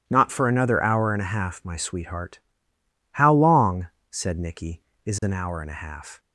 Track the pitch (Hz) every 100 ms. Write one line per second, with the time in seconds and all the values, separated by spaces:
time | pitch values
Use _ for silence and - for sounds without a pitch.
0 | _ 127 - - 123 123 127 107 110 110
1 | 110 104 92 107 92 - 90 82 - 90
2 | 82 87 87 - _ _ _ _ _ _
3 | _ - 147 151 156 160 104 90 87 _
4 | _ - 98 82 85 - 82 82 _ _
5 | - 101 101 95 90 85 76 73 80 76
6 | - - _